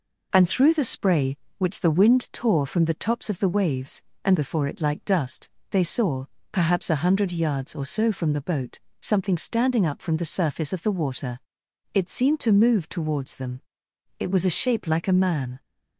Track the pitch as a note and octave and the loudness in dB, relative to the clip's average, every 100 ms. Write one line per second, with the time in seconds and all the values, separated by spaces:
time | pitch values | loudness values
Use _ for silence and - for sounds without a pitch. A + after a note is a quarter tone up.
0 | _ _ _ F#3+ F3+ - C#4+ D#4+ C4 - | _ _ _ 2 2 4 4 4 -2 0
1 | G3 E3 C3+ C#3 - _ F3+ - E3 D#3 | 2 2 0 -4 -14 _ -4 0 0 4
2 | G#3+ B3 - - A#3+ E3 C#3 E3+ D#3+ D#3+ | 4 4 0 -4 0 0 0 0 0 0
3 | - A#3 - G3 F#3+ G3 F#3 C3 C3 - | -2 -2 -4 -2 0 0 0 -2 -4 -8
4 | - - - E3+ C#3+ D#3+ C#3 - D3+ D3+ | -10 -6 0 2 2 -2 -2 -2 -2 -2
5 | - F#3 C3 - - - _ F#3+ F3 - | 0 0 0 -8 -16 -20 _ 0 0 0
6 | G3+ C3 C3 - - - E3 F3 - D3+ | 0 -2 -8 -16 -8 -2 0 0 0 0
7 | F3 F#3+ G3 E3+ D#3+ C#3 C3+ D3+ C3+ - | 2 2 0 0 0 -2 -4 -6 -4 0
8 | A3+ - D#3 D3 - D3+ B2+ - - _ | 0 0 0 -2 -2 -4 -4 -12 -20 _
9 | - G3+ F#3+ F3 - A#3 C4 B3 E3 C#3 | -2 0 0 -2 0 0 0 2 0 -2
10 | - D#3+ E3+ - D#3+ - D3+ F3+ A3 F#3 | -4 -2 -2 0 -2 -2 -4 -2 -4 -2
11 | C#3+ C3 B2+ B2 _ _ _ _ _ G3 | -4 -2 -6 -8 _ _ _ _ _ -4
12 | F3+ - C4 D4+ A#3 G3+ A#3+ A3+ - - | -2 0 0 2 2 4 4 2 -2 -6
13 | D#3 D3 C3 - B2+ B2+ _ _ _ _ | -2 -2 -4 -6 -6 -8 _ _ _ _
14 | _ _ F#3+ F#3 F3+ - B3+ A3+ D#3+ D#3+ | _ _ -2 0 0 0 0 -2 0 -2
15 | G3 F#3 F#3 D#3 B2+ B2+ _ _ _ | 0 0 2 -2 -4 -8 _ _ _